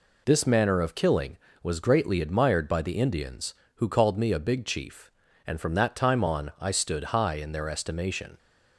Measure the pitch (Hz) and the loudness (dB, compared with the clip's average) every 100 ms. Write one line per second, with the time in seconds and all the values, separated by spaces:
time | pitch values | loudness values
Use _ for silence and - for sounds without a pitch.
0 | _ _ - 147 - 113 104 92 82 - | _ _ 2 2 4 4 4 2 0 0
1 | 185 104 67 - _ _ 90 82 113 151 | 2 2 -2 -12 _ _ -6 -2 2 2
2 | - 90 78 98 139 87 76 82 78 87 | 2 -2 0 2 4 2 0 -2 -2 -2
3 | 131 82 67 62 - - _ _ 110 - | -2 -2 -6 -10 -12 -12 _ _ 0 4
4 | 110 98 113 85 76 131 110 - 65 - | 4 2 -2 -2 -2 -4 -4 -8 -8 -16
5 | - _ _ _ - 80 85 85 120 - | -20 _ _ _ -8 -6 -2 0 0 2
6 | 127 127 90 76 73 - 92 - - 78 | 0 2 0 -2 -6 -8 -4 -2 -2 -4
7 | 71 113 104 76 76 78 76 73 - 82 | -2 0 0 -2 -6 -6 -6 -6 -6 -4
8 | 92 - - 82 _ _ _ | -4 -4 -12 -20 _ _ _